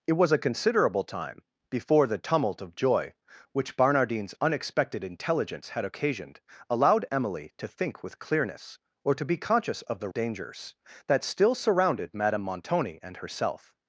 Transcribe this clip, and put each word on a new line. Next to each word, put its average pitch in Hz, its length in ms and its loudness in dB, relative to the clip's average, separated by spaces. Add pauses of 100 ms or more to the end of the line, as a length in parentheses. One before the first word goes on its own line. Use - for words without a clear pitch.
It 160 60 2
was 165 180 4
a 151 80 6
considerable 123 640 2
time, 80 400 -10 (260)
before 139 380 4
the 110 100 -2
tumult 131 420 0
of 90 160 -12
joy, 107 380 2 (380)
which - 260 -4
Barnardine's 127 640 2
unexpected 143 640 -2
intelligence 95 680 -4
had 110 160 -6
occasioned, 98 560 -6 (300)
allowed 147 400 4
Emily 104 460 -4
to - 100 -8
think - 340 -6
with - 160 -10
clearness, - 600 -4 (240)
or 139 100 2
to 139 120 -2
be 156 120 -2
conscious - 460 -2
of 107 160 -6
the 101 100 -6
dangers, 113 680 -6 (320)
that 139 180 2
still 214 300 2
surrounded 175 640 2
Madame 104 260 2
Montoni 95 600 -2
and 92 140 -14
herself. - 580 -6 (120)